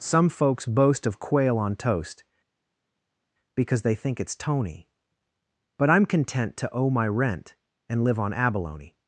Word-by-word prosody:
some 165 +1 +4
folks 140 -5 0
boast 135 +3 +3
of 105 -4 -2
quail 130 -5 +2
on 105 -1 -2
toast, - - -3 1.3
Because 125 -2 0
they 110 -1 +1
think 125 +2 -5
it's - - -5
tony; 110 - -4 0.9
But 145 +2 +3
I'm 200 +5 +7
content 130 - -1
to - - -4
owe 130 +3 0
my 115 -4 +1
rent 110 - -2 0.3
And 115 0 0
live 120 -2 +1
on 100 0 -2
abalone. 85 -11 -3
125 Hz, 150 wpm, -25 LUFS, 105-135 Hz, 1.3 s, I'm